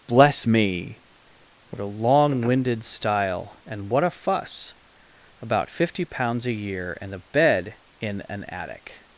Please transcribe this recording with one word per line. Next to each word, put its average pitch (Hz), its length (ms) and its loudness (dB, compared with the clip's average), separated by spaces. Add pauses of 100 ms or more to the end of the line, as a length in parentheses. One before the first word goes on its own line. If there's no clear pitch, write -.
Bless 135 400 6
me! 104 540 2 (680)
What - 120 -10
A 101 40 -4
long 127 560 2
winded 123 420 2
style, 98 840 -2
and 101 240 -8
what 135 120 2
a 175 80 0
fuss - 600 -4 (680)
about 113 280 -2
fifty - 360 -2
pounds 120 420 -2
a 123 60 -2
year, 95 460 -6
and 98 140 -10
a 95 80 -10
bed 110 540 2 (260)
in 101 260 -4
an 101 220 -8
attic! 73 540 -12 (140)